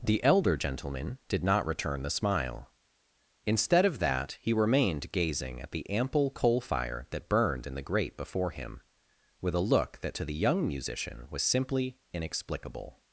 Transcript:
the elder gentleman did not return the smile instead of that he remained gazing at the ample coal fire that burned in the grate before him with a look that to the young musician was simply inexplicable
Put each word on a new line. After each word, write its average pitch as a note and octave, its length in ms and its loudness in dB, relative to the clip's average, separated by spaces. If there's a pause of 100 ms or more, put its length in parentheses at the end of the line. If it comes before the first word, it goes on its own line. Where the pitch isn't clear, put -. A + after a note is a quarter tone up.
the G#2+ 200 2
elder C#3 340 6
gentleman C#2 680 -4
did - 160 2
not F#2+ 240 4
return D2 340 -2
the C#2 80 -2
smile C#2 640 -2 (720)
instead E3+ 400 4
of D3+ 140 0
that C2+ 420 -2
he A2+ 120 0
remained A2 580 2
gazing C#2 500 -2
at - 120 -10
the - 180 -6
ample C3+ 400 0
coal B2 300 4
fire B1 500 -4
that D2+ 160 -6
burned E2+ 400 2
in C2+ 80 -6
the C#2 80 -4
grate F2 320 -2
before F2+ 360 -2
him A1+ 320 -10 (580)
with F2 140 0
a F2 60 4
look G2+ 400 0
that D2+ 140 -6
to E2+ 100 -4
the D2+ 100 -4
young B2 320 2
musician A#1 640 -6
was D2 120 -4
simply C3 560 -2 (140)
inexplicable C#2+ 840 -6 (140)